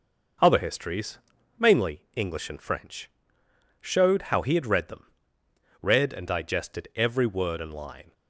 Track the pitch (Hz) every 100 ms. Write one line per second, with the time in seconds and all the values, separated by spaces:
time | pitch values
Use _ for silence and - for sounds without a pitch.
0 | _ _ _ _ 170 107 82 - 85 92
1 | - - _ _ _ _ 226 165 90 76
2 | _ - 95 80 - 73 - - - -
3 | - _ _ _ _ _ _ _ - 185
4 | 185 190 - 95 85 165 123 95 80 -
5 | _ _ _ _ _ _ _ _ 90 120
6 | 143 95 90 87 82 90 - - - -
7 | 117 123 123 92 90 82 80 76 73 65
8 | - _